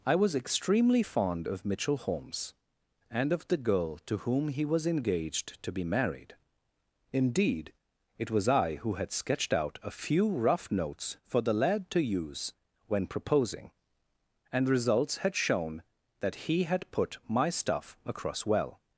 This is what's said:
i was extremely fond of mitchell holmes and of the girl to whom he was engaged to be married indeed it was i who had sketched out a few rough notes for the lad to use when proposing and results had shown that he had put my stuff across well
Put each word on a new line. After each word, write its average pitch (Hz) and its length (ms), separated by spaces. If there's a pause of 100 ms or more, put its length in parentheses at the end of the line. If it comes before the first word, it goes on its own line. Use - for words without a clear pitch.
i 143 120
was 190 180
extremely 226 680
fond 90 440
of 95 200
mitchell 104 320
holmes - 560 (580)
and 131 220
of 165 160
the 180 80
girl 92 480
to 104 140
whom 135 280
he 143 160
was 156 240
engaged 101 760
to 92 100
be 92 100
married 87 520 (760)
indeed 127 640 (440)
it 107 140
was 104 160
i 101 280
who 107 180
had 90 180
sketched - 420
out 76 300
a 104 80
few 190 380
rough 143 420
notes 82 540
for 123 160
the 113 120
lad 175 380
to 175 100
use 90 520 (340)
when 101 200
proposing 104 640 (840)
and 131 160
results 123 480
had 190 180
shown 82 480 (380)
that - 260
he 170 160
had 180 300
put - 340
my 127 220
stuff - 560
across - 400
well 92 340 (200)